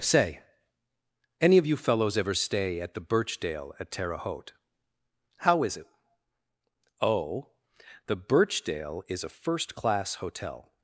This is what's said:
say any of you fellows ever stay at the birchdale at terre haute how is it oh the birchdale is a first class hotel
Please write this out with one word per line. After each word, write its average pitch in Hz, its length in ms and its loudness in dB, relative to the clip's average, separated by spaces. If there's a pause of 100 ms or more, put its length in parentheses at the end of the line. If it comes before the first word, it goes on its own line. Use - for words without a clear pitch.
say 101 400 2 (960)
any 185 200 8
of 151 80 2
you 151 100 2
fellows 110 400 2
ever 98 180 0
stay 95 460 -2
at 87 140 -8
the 90 80 -8
birchdale 82 760 -2
at - 140 -12
terre 87 240 -4
haute - 380 -10 (880)
how 175 220 4
is 107 140 -2
it - 100 -14 (1160)
oh 104 480 -2 (560)
the 107 100 -2
birchdale 87 920 0
is 92 160 -6
a 82 40 -8
first - 480 -6
class 104 400 0
hotel 82 560 -10 (120)